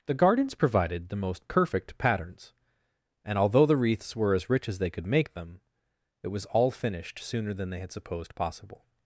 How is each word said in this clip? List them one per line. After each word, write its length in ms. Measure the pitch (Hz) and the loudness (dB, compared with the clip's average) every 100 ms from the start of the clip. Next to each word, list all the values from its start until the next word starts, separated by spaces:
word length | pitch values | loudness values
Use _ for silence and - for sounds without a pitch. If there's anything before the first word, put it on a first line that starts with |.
| - | -4
The 60 | |
gardens 400 | 135 180 240 269 | 4 4 6 0
provided 540 | - 143 104 87 87 87 | 2 2 4 2 -4 -4
the 60 | |
most 320 | 101 95 92 _ | -4 -4 -4 _
perfect 500 | 185 180 95 - - | 0 2 0 -4 -2
patterns; 540 | 127 98 85 - - _ _ _ _ _ _ _ | 0 0 -4 -16 -20 _ _ _ _ _ _ _
and 140 | 104 101 | -4 2
although 300 | 101 123 151 | 4 6 6
the 100 | 143 | 4
wreaths 380 | 117 110 - | 4 0 -4
were 180 | 113 104 | -2 2
as 160 | 95 - | 0 0
rich 180 | 127 - | -2 -2
as 120 | 95 | -4
they 100 | 92 | -4
could 160 | - | -4
make 300 | 87 143 147 | -2 0 0
them, 260 | - 85 92 _ _ _ _ _ _ | -8 -14 -18 _ _ _ _ _ _
it 60 | 101 | -6
was 180 | 101 - | -6 0
all 240 | 113 127 | 2 2
finished 480 | - 117 87 - - | 0 -6 -6 -10 -14
sooner 340 | - 117 107 | -8 -6 -4
than 160 | 98 92 | -6 -6
they 100 | 90 | -6
had 120 | 92 | -8
supposed 420 | - - 85 82 | -12 -8 -8 -8
possible. 540 | - 85 - 98 - _ _ | -4 -6 -6 -18 -20 _ _